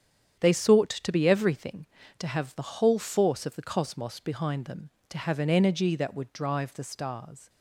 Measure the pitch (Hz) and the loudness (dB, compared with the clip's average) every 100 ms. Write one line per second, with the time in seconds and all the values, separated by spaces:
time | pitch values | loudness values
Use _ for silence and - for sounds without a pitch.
0 | _ _ _ _ 175 170 - 214 202 - | _ _ _ _ 4 4 6 6 6 -4
1 | - 175 156 196 214 139 - 190 156 _ | -2 2 4 4 2 -2 -8 -14 -18 _
2 | - _ 165 156 131 - 139 - 226 226 | -20 _ -6 -6 -6 -10 -12 2 2 2
3 | - - 190 127 147 - - 165 151 - | 0 2 2 2 -6 -10 -4 -4 -4 -6
4 | 117 - - 131 156 143 120 - 151 _ | -10 -8 -8 -4 -4 -4 -8 -12 -14 _
5 | _ 156 - 147 151 175 190 165 185 160 | _ -8 -4 -2 2 4 4 2 -2 0
6 | 143 - 127 - 143 143 139 - 135 - | -4 -6 -12 -6 -4 -4 -4 -10 -12 -10
7 | 135 120 156 147 - _ | -8 -8 -14 -20 -20 _